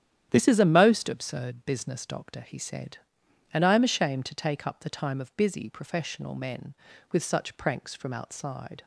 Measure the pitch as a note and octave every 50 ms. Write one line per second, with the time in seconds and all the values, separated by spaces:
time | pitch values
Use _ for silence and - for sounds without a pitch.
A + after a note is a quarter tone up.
0 | _ _ _ _ _ _ - A#3+ - D4+ A#3+ G3+ G#3 E3 D#3+ E3+ G3 A3+ A3 -
1 | - - - B2 - - - - B2+ B2 A#2+ B2 _ - C3+ A#2 - C#3 B2 A#2+
2 | - - C#3 - C#3 - - - A#2+ - - - - - - - - - - -
3 | _ _ _ _ _ _ _ _ _ _ - D#3 F3 F#3 G3+ A3+ B3+ A#3 - -
4 | F3+ C#3+ C3+ C3 B2+ - - - - D#3 D3 - - - - _ - - - -
5 | - C#3 C3+ C3+ C3 - _ - G#3 G3+ - - - - - - D3 - - E3+
6 | D#3 - - - C#3+ C3+ C3+ C3 C3 C3 B2 - - C#3 - _ _ - - -
7 | _ _ - E3+ - - - - - - - - - D#3 B2+ - _ - - -
8 | - C3 B2 A#2 - _ - - - C#3+ B2+ C3 B2 - - - _